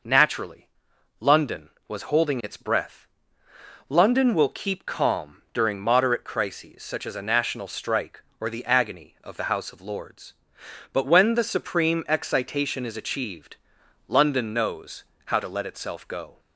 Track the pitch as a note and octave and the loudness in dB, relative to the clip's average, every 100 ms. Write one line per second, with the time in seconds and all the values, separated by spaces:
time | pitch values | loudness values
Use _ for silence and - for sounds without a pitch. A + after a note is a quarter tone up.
0 | A#2 C3+ D3+ - F#2 D2+ _ _ _ _ | 4 6 6 2 -10 -12 _ _ _ _
1 | _ _ B2 D#3 C#3 E2+ D2+ _ _ G#2 | _ _ 4 6 4 -4 -10 _ _ -8
2 | - D3+ D#3 C3 G#2 - - G#2+ - - | 0 2 2 -2 -6 -10 0 0 0 -18
3 | _ _ _ _ _ - - - _ D3 | _ _ _ _ _ -20 -20 -20 _ 4
4 | G#3 B3+ B3+ E3+ C#3+ - G3 F#3+ - - | 4 4 4 4 2 0 -6 -6 -8 0
5 | C3+ F#2 D2+ D2 _ A#2+ A2 G2+ G#2+ B2 | 0 0 -6 -20 _ -2 0 0 2 4
6 | B2+ A#2+ - A#2+ G2+ - - - - A#2+ | 4 -2 -4 -4 -4 -6 -18 -18 -10 -8
7 | A#2+ G2+ G2+ A#2 A#2 A#2+ G2 - - A2 | -8 -8 0 0 0 -8 -10 -8 -2 -2
8 | D#2+ - _ _ A2+ A2+ A#2+ B2+ A2 F#2 | -2 -16 _ _ -6 -6 0 0 0 -8
9 | D#2 _ - - F#2 G2+ - F2+ F#2+ G#2 | -18 _ -14 -8 -2 -2 -4 -12 -8 -8
10 | E2 - - _ _ _ - - - C3+ | -8 -18 -20 _ _ _ -20 -20 -4 -2
11 | B2+ E3+ G#3+ A#3 A3 F#3 - F3 D#3+ E3 | 6 6 6 2 0 -4 -2 0 0 0
12 | - D#3 - C#3 B2+ C#3+ C#3+ C#3 B2 G#2+ | -2 -4 0 -4 -2 -4 -4 -4 -6 -6
13 | - - A#2 E2+ - - _ _ _ _ | -8 -6 -8 -10 -16 -20 _ _ _ _
14 | _ C3 D3+ C3 A2+ A2+ A2 E2 - - | _ 2 4 2 -2 -2 -2 -4 -14 -18
15 | _ _ - A2+ G2 G2 G2 - G2+ F2 | _ _ -4 -2 -2 -4 -4 -8 -10 -10
16 | - F2+ D#2 D2 _ | -8 -10 -10 _ _